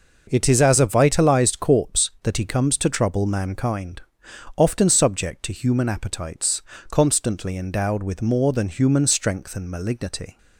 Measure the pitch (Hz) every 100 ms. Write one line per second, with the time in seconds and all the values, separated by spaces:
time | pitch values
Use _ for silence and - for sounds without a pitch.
0 | _ _ - 127 - 120 139 127 127 117
1 | 143 - 156 131 123 - - 127 - -
2 | - - - 104 101 127 139 - 156 -
3 | 107 101 101 101 95 95 123 104 90 87
4 | - _ - - - - 160 - 190 -
5 | 127 95 87 - - 98 123 123 120 101
6 | 101 - 82 80 - - - - - -
7 | 147 - 117 95 95 92 92 101 101 104
8 | 98 92 113 123 139 131 101 - 131 139
9 | 143 - 110 95 - 101 90 87 98 123
10 | 95 - - _ _